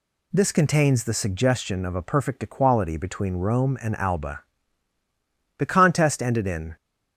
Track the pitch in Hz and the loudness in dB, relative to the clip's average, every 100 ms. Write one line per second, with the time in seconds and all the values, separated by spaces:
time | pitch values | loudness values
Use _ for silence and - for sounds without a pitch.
0 | _ _ _ 160 196 - 151 151 143 127 | _ _ _ 0 2 2 2 4 4 4
1 | - 110 110 92 127 120 - 92 92 90 | 0 -4 -4 0 2 0 -2 -4 -2 -4
2 | - 147 135 - 107 - 135 120 85 80 | -2 -2 -2 -8 -12 0 2 2 0 -4
3 | 92 - 98 90 95 123 135 131 113 107 | -6 -4 -4 -2 0 0 0 -2 -4 -2
4 | 95 87 73 71 _ _ _ _ _ _ | -2 -2 -6 -10 _ _ _ _ _ _
5 | _ _ _ _ _ _ 139 190 185 170 | _ _ _ _ _ _ -2 4 4 4
6 | 156 - 123 117 95 82 80 78 _ _ | 0 0 -2 -2 -2 -6 -8 -14 _ _
7 | _ | _